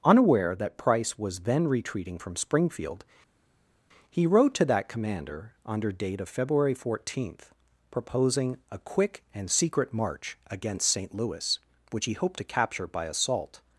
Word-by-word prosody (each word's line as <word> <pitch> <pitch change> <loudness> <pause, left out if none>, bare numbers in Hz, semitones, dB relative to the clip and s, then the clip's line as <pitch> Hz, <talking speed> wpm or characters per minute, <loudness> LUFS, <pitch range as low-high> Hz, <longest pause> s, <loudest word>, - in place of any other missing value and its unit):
Unaware 95 - +7
that 105 +2 -6
Price 115 -3 +2
was 95 -4 -5
then 150 - +2
retreating 105 - -3
from 90 0 -11
Springfield, 155 - 0 1.0
he 170 -1 +2
wrote 250 +9 +7
to 175 - +5
that 100 -3 +1
commander, 105 - -6
under 110 -2 -2
date 95 +1 -5
of 95 - -6
February 140 +1 +2
fourteenth, 125 0 -6 0.4
proposing 130 0 0
a - - -10
quick 200 +1 -1
and 95 -3 -8
secret 145 - +3
march 110 -4 -4
against - - 0
Saint 95 -1 +1
Louis, 115 +3 -1 0.3
which - - -1
he - - -2
hoped - - -3
to - - -5
capture - - -1
by 80 - -5
assault. 80 -5 -1
115 Hz, 150 wpm, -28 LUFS, 95-140 Hz, 1.0 s, Unaware